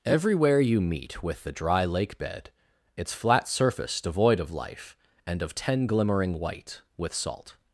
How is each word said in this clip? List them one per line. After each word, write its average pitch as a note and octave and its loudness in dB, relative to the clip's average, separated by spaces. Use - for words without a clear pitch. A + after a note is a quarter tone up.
Everywhere D#3 4
you A#2 4
meet E2 -4
with E2 -6
the D#2 -8
dry F2 0
lake F2+ -2
bed, - -10
its - -8
flat A#2 2
surface - -2
devoid G2 2
of D#2+ -6
life - -12
and F2 -2
of D#2+ -6
ten C3 0
glimmering G2+ 2
white - -8
with E2 -6
salt. - -8